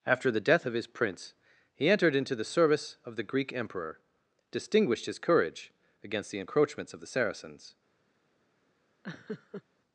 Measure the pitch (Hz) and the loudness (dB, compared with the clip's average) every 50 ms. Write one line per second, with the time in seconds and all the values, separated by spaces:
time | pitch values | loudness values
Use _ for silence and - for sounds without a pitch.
0 | _ 131 127 123 - 135 110 107 95 - 156 170 - 131 113 117 107 - _ - | _ 2 0 2 2 0 0 2 4 4 4 4 2 -2 -4 -4 -6 -6 _ -2
1 | 123 101 90 - - - _ _ _ _ _ _ _ _ _ _ 127 165 208 202 | -2 -2 -2 -6 -16 -20 _ _ _ _ _ _ _ _ _ _ 2 2 4 4
2 | 180 160 135 139 135 - 135 110 107 - - 170 170 147 151 143 - - - _ | 4 4 4 2 0 0 -4 -4 -4 -2 2 4 6 6 4 2 0 -12 -16 _
3 | _ 123 113 113 104 - - 135 135 - - 127 113 101 - 95 82 80 78 _ | _ -12 -8 -8 -8 -2 -2 -2 -2 -2 -4 -6 -6 -6 -6 -8 -8 -8 -10 _
4 | _ _ _ _ _ _ _ _ _ _ - 117 - - - 214 214 139 113 - | _ _ _ _ _ _ _ _ _ _ -8 -8 -4 2 4 4 4 4 2 0
5 | - - 98 - - - 170 135 92 80 71 - - - _ _ _ _ _ _ | -2 -8 -8 -4 0 2 4 4 4 2 -4 -12 -18 -18 _ _ _ _ _ _
6 | - 104 104 104 98 - - 98 95 - - 147 151 - - - 90 - - 85 | -10 -6 -6 -6 -6 -6 -8 -8 -8 0 2 2 2 2 0 -10 -10 -10 -12 -16
7 | 82 - - 135 120 98 82 - - 78 76 71 - - _ _ _ _ _ _ | -16 -6 -2 0 0 0 -2 -6 -14 -16 -18 -18 -20 -20 _ _ _ _ _ _
8 | _ _ _ _ _ _ _ _ _ _ _ _ _ _ _ _ _ _ _ _ | _ _ _ _ _ _ _ _ _ _ _ _ _ _ _ _ _ _ _ _
9 | _ - 160 - - - 214 - _ _ - 196 _ _ _ _ _ _ | _ -16 -16 -16 -14 -14 -14 -14 _ _ -18 -18 _ _ _ _ _ _